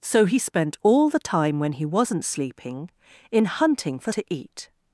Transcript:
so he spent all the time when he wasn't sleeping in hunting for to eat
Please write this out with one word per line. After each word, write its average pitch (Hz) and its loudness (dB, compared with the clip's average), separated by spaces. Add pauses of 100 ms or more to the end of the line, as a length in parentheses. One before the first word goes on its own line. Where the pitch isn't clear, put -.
so 220 4
he 226 2
spent 156 -2
all 285 6
the 302 0
time 151 0
when 147 -2
he 147 -6
wasn't 185 -2
sleeping 135 -8 (420)
in 220 4
hunting 185 0
for 220 -4
to 214 -4
eat - -10 (240)